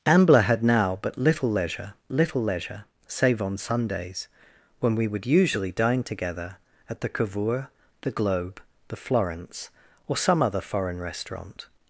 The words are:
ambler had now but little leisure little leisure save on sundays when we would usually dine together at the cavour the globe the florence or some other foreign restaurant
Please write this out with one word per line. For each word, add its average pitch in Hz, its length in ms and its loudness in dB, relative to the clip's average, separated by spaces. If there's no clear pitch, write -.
ambler 160 340 8
had 110 220 2
now 110 360 2
but - 200 -6
little 131 320 2
leisure 101 420 -4
little 135 320 0
leisure 98 400 -6
save 123 340 0
on 98 160 -2
sundays 95 680 -4
when 110 160 2
we 113 100 2
would 104 200 -4
usually 127 440 2
dine 117 320 0
together 90 540 -8
at 117 120 -8
the 123 80 -4
cavour 110 600 -2
the 131 100 -4
globe 95 500 -2
the 110 80 -8
florence 90 760 -4
or 139 80 -2
some 170 260 2
other 98 180 0
foreign 90 380 -4
restaurant 87 680 -12